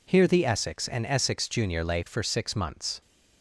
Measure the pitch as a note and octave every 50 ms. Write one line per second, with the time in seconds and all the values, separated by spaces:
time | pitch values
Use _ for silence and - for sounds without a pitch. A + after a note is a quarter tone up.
0 | _ - - F#3 F#3 E3 F#3 F3+ D3 B2 G#2+ - - - - - - - - A#2+
1 | A#2 - C#3 C3 - - G2+ - - - - A#2+ A2 F#2+ E2+ E2 E2 E2+ E2+ E2+
2 | E2+ - - B2 - - - A#2+ - - - G#2+ F2+ D#2 - - - - - -
3 | _ _ _ _ _ _ _ _